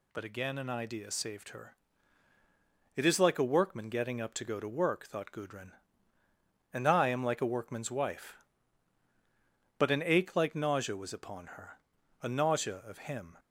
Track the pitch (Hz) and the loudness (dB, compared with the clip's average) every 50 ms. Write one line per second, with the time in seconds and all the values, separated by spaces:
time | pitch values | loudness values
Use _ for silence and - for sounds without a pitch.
0 | _ _ _ 117 107 110 104 120 127 135 135 139 131 127 123 117 117 110 120 110 | _ _ _ -8 -8 -6 -4 -2 -2 -2 -2 -4 -4 -2 -2 -4 -4 -4 -6 -8
1 | 101 104 - - - 113 104 101 - - - 113 110 - _ _ _ _ _ _ | -6 -6 -4 -4 -4 -4 -6 -10 -12 -14 -14 -14 -14 -16 _ _ _ _ _ _
2 | _ _ _ _ _ _ _ _ _ _ _ _ _ _ _ _ _ _ _ - | _ _ _ _ _ _ _ _ _ _ _ _ _ _ _ _ _ _ _ 2
3 | 131 170 165 - 185 175 165 - 135 123 135 165 190 - - 117 107 110 113 120 | 2 4 6 8 6 6 6 4 2 4 4 4 4 2 -2 -10 -8 -4 -2 -2
4 | 120 123 123 117 113 113 _ - 117 107 110 101 104 107 113 147 180 156 107 - | -2 -2 -2 -4 -4 -6 _ -8 -6 -6 -6 -6 -6 -6 -2 0 0 0 0 -4
5 | - - - 104 101 - - 113 101 92 101 98 95 95 - _ _ _ _ _ | -8 -10 -8 -8 -8 -8 -10 -12 -12 -10 -12 -14 -16 -16 -20 _ _ _ _ _
6 | _ _ _ _ _ _ _ _ _ _ _ _ _ _ - 123 127 147 170 180 | _ _ _ _ _ _ _ _ _ _ _ _ _ _ -8 2 4 6 6 6
7 | 147 127 123 123 127 120 120 - 135 117 120 123 117 - 127 113 113 - 123 135 | 6 4 4 2 0 0 0 2 0 0 0 -2 -4 -4 -8 -6 -6 -4 -2 0
8 | 143 113 85 - - - - - _ _ _ _ _ _ _ _ _ _ _ _ | 0 -2 -2 -6 -12 -16 -18 -20 _ _ _ _ _ _ _ _ _ _ _ _
9 | _ _ _ _ _ _ _ _ _ _ _ _ _ _ _ _ 147 135 143 143 | _ _ _ _ _ _ _ _ _ _ _ _ _ _ _ _ 4 4 4 2
10 | 165 175 160 180 185 - - 180 160 151 - 151 151 151 143 135 120 - 104 98 | 4 6 6 4 4 4 2 2 2 2 0 -2 0 2 2 0 0 -2 -4 -6
11 | 98 92 - - - - 101 90 87 - - - 95 - - _ _ _ _ _ | -6 -8 -10 -10 -10 -10 -12 -10 -12 -14 -14 -14 -16 -16 -18 _ _ _ _ _
12 | _ _ _ _ - 120 123 135 151 160 160 143 - 120 95 95 101 110 98 - | _ _ _ _ -6 -2 2 2 4 4 4 2 0 -4 -6 -6 -10 -14 -14 -12
13 | - - 143 117 90 82 85 - _ _ | -8 -8 -8 -8 -8 -12 -18 -20 _ _